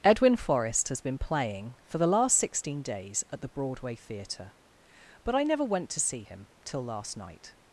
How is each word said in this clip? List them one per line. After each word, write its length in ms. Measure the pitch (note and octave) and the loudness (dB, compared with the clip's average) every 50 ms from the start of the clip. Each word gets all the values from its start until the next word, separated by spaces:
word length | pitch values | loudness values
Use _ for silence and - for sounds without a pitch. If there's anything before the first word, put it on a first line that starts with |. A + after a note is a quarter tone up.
| - | 8
Edwin 320 | G3 A3 - B3+ B3+ B3 | 8 8 8 8 6 6
Forrest 540 | - - - D3 B2 A2+ A2+ A#2 - - - | 4 2 2 2 2 2 2 0 0 0 0
has 100 | C3+ - | -4 -4
been 200 | - C3 C3 C3+ | -2 -4 -4 -2
playing, 560 | - - E3 D3 C3 A2 G2+ G2 G2+ B2 - - - | -2 -2 0 0 0 -2 -4 -6 -10 -12 -14 -16 -12
for 140 | - - D#3+ | -6 0 2
the 80 | E3+ | 4
last 280 | E3+ F#3+ A3 B3 C4 - | 4 6 4 4 4 4
sixteen 460 | - - - - - - D#3 C#3+ C#3+ | 2 2 0 -4 -6 -6 -4 -6 -6
days, 420 | C3+ - G#2+ G2 F#2 G2 G2+ - - - | -6 -6 -8 -8 -8 -6 -6 -6 -6 -6
at 100 | - - | -10 -10
the 60 | - | -10
Broadway 460 | C3+ - C#3 C#3 C3+ C3 - - B2 A#2 | -8 -4 -4 -4 -4 -4 -6 -8 -8 -10
Theatre, 600 | - - - A2+ G2+ G2 - - - F#2+ F#2+ - _ _ _ _ _ _ _ - - - - - - _ | -10 -10 -12 -10 -10 -8 -10 -10 -12 -12 -18 -18 _ _ _ _ _ _ _ -20 -20 -20 -20 -20 -8 _
but 120 | A#3+ B3 | 0 0
I 80 | C#4 D4 | 2 2
never 200 | D4+ D#4 C#4+ D4 | 2 2 0 0
went 280 | A#3+ G3+ F3+ E3 - | 0 0 -2 -2 -4
to 80 | - - | -2 -2
see 240 | - - - A#2+ | -2 -2 -2 -6
him 260 | G2+ - F#2 F#2+ G2+ - _ _ | -12 -14 -16 -18 -18 -20 _ _
till 220 | _ - - C#3 B2 | _ -6 -6 -6 -4
last 320 | A#2+ A2+ G#2 G#2 - - | -4 -6 -8 -8 -10 -10
night. 400 | A#2 G2 F2 E2 - - - - - _ _ | -10 -12 -12 -14 -18 -20 -20 -20 -20 _ _